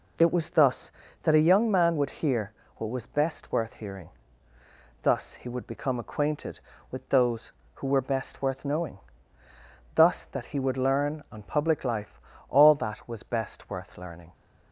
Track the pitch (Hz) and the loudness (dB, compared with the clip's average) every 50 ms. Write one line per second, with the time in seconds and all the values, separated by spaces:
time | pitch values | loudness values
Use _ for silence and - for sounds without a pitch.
0 | _ _ _ - 165 165 - 175 156 - - 165 147 127 - - - - _ - | _ _ _ 2 2 4 4 0 -2 0 4 4 4 4 4 0 -4 -4 _ -16
1 | - - - _ - 165 151 151 156 165 185 208 233 226 208 185 170 170 170 151 | -20 -20 -20 _ 0 2 4 4 6 6 4 4 4 2 2 2 2 2 2 0
2 | 143 - - - - 147 127 113 101 - _ _ _ _ _ - 113 107 120 127 | -2 -2 -2 -4 -2 0 0 0 -2 -6 _ _ _ _ _ -8 -6 -4 -4 -6
3 | - - - 147 151 165 - - - - - 120 113 110 - - 113 101 98 98 | -6 -4 0 0 0 0 0 -4 -6 -2 -2 -2 -2 -2 -6 -10 -10 -8 -8 -10
4 | 82 82 - _ _ _ _ _ _ _ _ - - - - - - - _ _ | -12 -14 -18 _ _ _ _ _ _ _ _ -20 -20 -20 -20 -20 -20 -20 _ _
5 | - 147 123 120 - - - - - 123 120 123 110 - 113 - - 143 127 120 | 2 2 2 2 0 -8 -8 -8 -8 -6 -6 -6 -6 -8 -10 -6 -4 -4 -2 -2
6 | 117 - - - 147 151 151 - - 101 80 - _ - - - - - - 127 | -6 -6 -4 -2 0 0 -2 -4 -6 -8 -10 -10 _ -20 -20 -20 -14 -10 -10 -10
7 | _ _ - 131 123 123 117 113 - - _ _ _ - _ - - 135 139 135 | _ _ 2 4 4 2 0 -4 -8 -14 _ _ _ -20 _ -8 -4 0 0 0
8 | 127 - 135 131 127 - - - - 135 131 - - 143 143 160 170 120 - - | 0 0 -4 -2 -2 -4 -4 -2 -4 -4 -4 -4 -4 -4 -2 -2 -4 -6 -8 -16
9 | - - - _ _ _ _ _ - - - - - - - - - - - - | -20 -20 -20 _ _ _ _ _ -20 -20 -20 -20 -20 -20 -20 -20 -20 -4 4 6
10 | 160 175 170 - - - - 135 - - - 143 131 135 120 131 127 135 135 139 | 6 6 6 0 -6 -4 -6 -8 -6 -4 -4 -2 -2 0 0 0 0 2 2 2
11 | 143 147 151 156 - _ - 110 104 - - 151 147 160 156 - - 127 117 107 | 0 -2 -4 -8 -12 _ -14 -14 -12 -2 -2 -2 0 0 -2 0 -2 -4 -4 -4
12 | 104 - - - _ - - - - - - 143 147 151 151 143 123 107 107 - | -6 -8 -18 -20 _ -20 -20 -20 -16 0 4 6 8 8 6 4 -2 -6 -6 -10
13 | - - 117 110 - _ 120 113 110 - - - - - 107 90 87 - - - | -10 -10 -10 -10 -6 _ -4 -4 -2 -4 -6 -8 -6 -8 -8 -8 -8 -12 -14 -12
14 | 90 87 85 85 85 82 - _ _ _ _ _ _ _ | -12 -12 -12 -14 -16 -20 -20 _ _ _ _ _ _ _